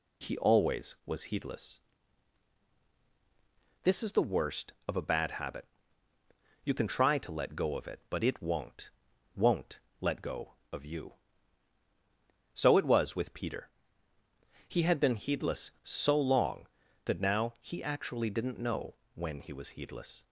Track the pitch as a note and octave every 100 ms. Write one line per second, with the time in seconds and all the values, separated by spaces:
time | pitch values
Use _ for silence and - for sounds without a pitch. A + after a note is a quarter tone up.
0 | _ _ - - G#2 A2+ D#2+ A#1+ - -
1 | - D#2+ - G2+ - - - - _ _
2 | _ _ _ _ _ _ _ _ _ _
3 | _ _ _ _ _ _ _ _ E3+ F#3+
4 | G#2+ - G#2+ F#2 D2+ - - _ - F#2
5 | D#2 D#2+ D#2+ - C#2 - - _ _ _
6 | _ _ _ _ _ _ - - G#2+ -
7 | C3 D3 - D#2 C#2+ D2+ D#2 C#2 - G#1
8 | _ F2 A2+ - E2 D#2+ A#1 - - _
9 | _ _ _ - A#2 G2+ - - _ _
10 | F2+ D#2 - B1+ A#1 _ _ D2 C#2+ D#2+
11 | - - _ _ _ _ _ _ _ _
12 | _ _ _ _ _ - B2+ E3+ D3+ A2
13 | D#2 F2+ E2+ - E2+ - - _ _ _
14 | _ _ _ _ _ - _ F3 E3 D#3+
15 | C#3 A2 - C#3+ D3+ C#2+ - _ - -
16 | - D3 C3 C3 D2 G1+ - _ _ _
17 | - F2+ G2 G#2 A#2 - - E3+ - D3
18 | - A#2+ A2+ G#2 B2 A#2+ A#2+ F#2+ - _
19 | _ - E2 D2 - C2+ C#2 - C#2 A#1+
20 | - - -